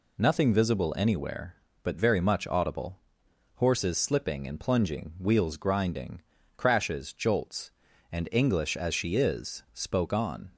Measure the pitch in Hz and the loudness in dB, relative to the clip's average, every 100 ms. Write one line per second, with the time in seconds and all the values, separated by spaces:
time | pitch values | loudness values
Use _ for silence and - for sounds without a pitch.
0 | _ - 117 156 143 110 113 107 82 - | _ 0 2 4 4 4 4 2 2 2
1 | 107 87 69 69 87 - _ _ - 82 | 2 0 -2 -8 -12 -16 _ _ -6 2
2 | 113 101 92 101 - 90 85 73 73 92 | 4 4 2 0 0 0 0 -4 -8 -12
3 | _ _ _ _ _ _ 127 123 95 82 | _ _ _ _ _ _ 2 2 0 -2
4 | - 143 - 73 67 78 - 123 92 71 | 0 0 -2 -6 -6 -6 0 2 2 -2
5 | 80 85 92 110 82 78 98 98 92 78 | -8 -4 2 4 2 -2 0 0 0 -2
6 | 60 - _ _ _ - 127 113 - 73 | -8 -12 _ _ _ -2 2 2 0 -6
7 | 71 - 117 95 65 - - _ _ _ | -8 -4 0 0 -2 -12 -14 _ _ _
8 | _ 85 85 117 135 87 - - 85 - | _ -6 -2 0 2 2 -2 -2 -2 -2
9 | 87 104 123 60 - - _ - - 95 | -2 0 0 -2 -8 -14 _ -14 -4 -2
10 | 85 104 110 57 65 | 0 -2 -4 -6 -14